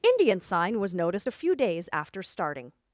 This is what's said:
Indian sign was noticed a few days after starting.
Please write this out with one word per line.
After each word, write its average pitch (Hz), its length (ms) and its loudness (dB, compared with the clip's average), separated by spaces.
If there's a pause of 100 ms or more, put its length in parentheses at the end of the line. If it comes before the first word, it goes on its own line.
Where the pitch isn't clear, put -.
Indian 370 380 6
sign 185 380 0
was 190 160 -2
noticed 175 340 -2
a 220 60 -4
few 339 240 -2
days 180 380 -2
after 156 280 -6
starting. 143 520 -6 (200)